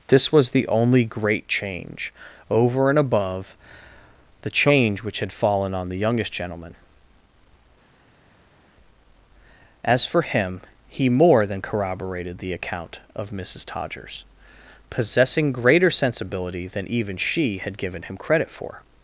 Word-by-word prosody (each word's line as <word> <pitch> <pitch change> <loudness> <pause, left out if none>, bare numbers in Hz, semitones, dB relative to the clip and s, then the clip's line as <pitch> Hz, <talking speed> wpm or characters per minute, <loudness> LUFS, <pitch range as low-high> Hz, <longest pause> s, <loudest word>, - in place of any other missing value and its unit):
This 135 0 +7
was 150 -5 +5
the 130 -1 +1
only 120 +3 +4
great 110 -2 -2
change 95 -4 -4 0.4
over 125 +4 +3
and 140 +2 +4
above 100 -8 -1 0.9
the - - -5
change 120 -9 +4
which 105 -2 -5
had 105 -3 -5
fallen 100 0 -1
on 90 -1 -6
the 90 - -7
youngest 110 0 -1
gentleman. 85 -1 -8 3.1
As 120 +1 +4
for 170 - +1
him, 100 - -3 0.3
he 130 -2 -1
more 125 -3 +6
than 100 -1 -7
corroborated 95 -3 -6
the 95 -1 -7
account 85 - -9 0.2
of 105 -1 -9
Missus 95 -2 -3
Todgers; - - -10 0.7
possessing 130 +6 +3
greater 130 +9 +5
sensibility 95 - -1
than 100 0 -7
even 115 -5 -4
she 110 - 0
had 100 +2 -9
given 95 -1 -7
him 95 - -12
credit - - 0
for. - - -13
105 Hz, 130 wpm, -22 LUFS, 95-125 Hz, 3.1 s, This